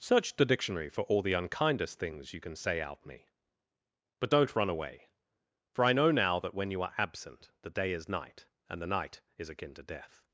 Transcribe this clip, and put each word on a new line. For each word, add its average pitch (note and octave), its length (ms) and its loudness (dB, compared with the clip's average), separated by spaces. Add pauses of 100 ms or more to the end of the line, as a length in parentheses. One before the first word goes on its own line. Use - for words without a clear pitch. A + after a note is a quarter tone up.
Search - 320 2
the C#3+ 100 6
dictionary F#2+ 440 0
for G#2 140 -4
all G#2 180 2
the F#2+ 120 2
unkindest F2+ 640 0
things D2+ 340 -8
you E2 60 -10
can D#2+ 160 -10
say E2+ 260 -2
out C#2+ 240 -10
me; C#2 220 -18 (920)
but - 120 -2
don't D3 260 4
run G2+ 140 2
away... D2+ 380 -6 (680)
for B2 100 4
I B2 80 6
know C#3+ 180 6
now F#2+ 300 4
that F2 140 -6
when G2 160 -2
you F#2 120 -2
are F2+ 140 -4
absent - 540 -6 (100)
the - 80 -14
day F#2+ 240 -2
is E2 160 -6
night - 380 -6 (240)
and F2 100 -8
the E2+ 60 -6
night F2+ 340 -4 (160)
is D#2+ 140 -10
akin C#2+ 240 -12
to - 80 -16
death." - 400 -14 (120)